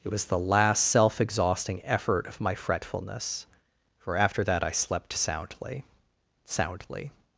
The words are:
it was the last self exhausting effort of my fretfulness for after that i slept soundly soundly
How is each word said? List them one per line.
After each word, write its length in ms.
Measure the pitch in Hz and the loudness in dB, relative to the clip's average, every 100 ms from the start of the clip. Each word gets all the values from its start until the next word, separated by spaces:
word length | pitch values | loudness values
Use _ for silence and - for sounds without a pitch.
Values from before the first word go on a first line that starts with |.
it 60 | 101 | -4
was 160 | 101 | -6
the 140 | - 90 | -2 -2
last 480 | 92 98 107 104 | 4 4 6 4
self 360 | - 123 110 - | 4 6 6 4
exhausting 600 | 110 - 90 90 - 92 | 0 2 2 2 -4 -8
effort 420 | - 110 - 92 - | -4 -2 0 -2 -2
of 140 | - | -6
my 140 | 98 | -4
fretfulness 920 | - - 85 - 92 90 104 - - - _ _ _ _ _ | -4 -2 -4 -4 -8 -8 -8 -8 -8 -12 _ _ _ _ _
for 180 | - | -2
after 300 | 87 101 - | 2 2 2
that 180 | 98 87 | 0 0
i 80 | 82 | 0
slept 420 | - - 87 - | -2 -2 -4 -4
soundly 720 | - - 78 90 - - 135 - _ _ _ _ _ | -4 -2 -4 -8 -12 -10 -10 -12 _ _ _ _ _
soundly 680 | - - 87 90 - 50 147 - _ | -8 -4 -2 -4 -10 -10 -10 -14 _